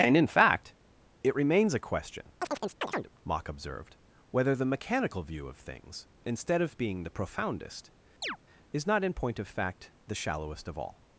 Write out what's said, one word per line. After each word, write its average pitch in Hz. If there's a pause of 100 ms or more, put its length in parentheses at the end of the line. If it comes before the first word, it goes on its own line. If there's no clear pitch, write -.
And 127
in 165
fact - (500)
it 127
remains 160
a -
question, - (960)
Mach 80
observed, 71 (340)
"whether 127
the 131
mechanical 202
view 73
of 65
things, - (200)
instead 170
of 165
being 95
the 82
profoundest, - (800)
is 147
not 202
in 180
point 120
of 101
fact, - (140)
the 104
shallowest 78
of 73
all." 50 (140)